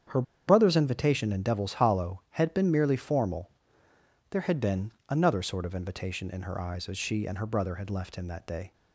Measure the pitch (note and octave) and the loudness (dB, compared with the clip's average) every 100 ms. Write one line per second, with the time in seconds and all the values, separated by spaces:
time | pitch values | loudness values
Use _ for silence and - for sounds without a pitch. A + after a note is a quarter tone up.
0 | - C3 B2 _ - G#3 G#3 E3 C#3+ B2 | -2 -2 -2 _ 6 8 8 4 2 2
1 | D3 C3+ G#2+ G2 G2+ G#2+ G2 - A#2+ F#2+ | 2 2 0 0 0 -2 -2 2 4 4
2 | F2 F#2 _ - E3 F#3+ F#3+ D3+ D3 C3 | -2 -8 _ -2 0 2 2 2 2 0
3 | - D3 G#2 D#2+ E2+ _ _ _ _ _ | 0 0 0 -4 -10 _ _ _ _ _
4 | _ _ _ G3 - D#3+ G#2+ F#2+ G#2 _ | _ _ _ -4 -2 0 0 0 -4 _
5 | _ C#3+ F3 F#2+ - F#2+ F2 F2+ F2+ - | _ 2 2 2 -2 -4 -4 -6 -6 -6
6 | F#2+ F2+ F#2 F#2 F#2+ F#2 F2+ F2 - F#2+ | -6 -6 -8 -8 -6 -6 -6 -6 -8 -8
7 | - G#2+ G#2 F2+ A2 A2+ F#2 F2 G2 G2 | -4 -4 -4 -6 -2 -2 -2 -6 -6 -6
8 | F2+ - F2+ E2+ - E2+ F#2 _ _ | -6 -8 -8 -10 -8 -8 -10 _ _